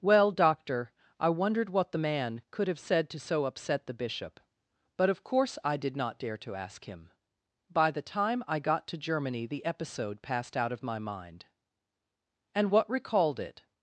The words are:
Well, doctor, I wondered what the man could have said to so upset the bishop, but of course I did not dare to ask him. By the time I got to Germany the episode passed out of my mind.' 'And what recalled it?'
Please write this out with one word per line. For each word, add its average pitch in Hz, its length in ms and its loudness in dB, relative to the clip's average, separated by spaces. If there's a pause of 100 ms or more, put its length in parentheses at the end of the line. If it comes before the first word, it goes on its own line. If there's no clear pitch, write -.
Well, 208 300 6
doctor, 156 640 2 (260)
I 165 100 4
wondered 202 400 0
what 185 220 2
the 165 80 -2
man 143 540 -2
could 196 180 -2
have 165 100 -4
said 165 300 0
to 156 100 -10
so 151 260 -2
upset 139 420 -4
the 123 60 -8
bishop, 113 460 -6 (560)
but 185 140 2
of - 160 -2
course 254 400 0
I 147 100 2
did 135 220 -4
not 120 240 -4
dare 110 160 -6
to 107 180 -10
ask 95 300 -10
him. 85 260 -14 (580)
By 160 220 4
the 147 100 -6
time 220 460 -2
I 156 140 -2
got 156 260 0
to 170 100 -10
Germany 139 480 -2
the 139 200 -8
episode 123 560 -6
passed 123 340 -4
out 120 160 0
of 120 140 -8
my 113 140 -4
mind.' 92 480 -10 (1080)
'And 208 160 4
what 208 180 4
recalled 180 520 0
it?' - 220 -10 (200)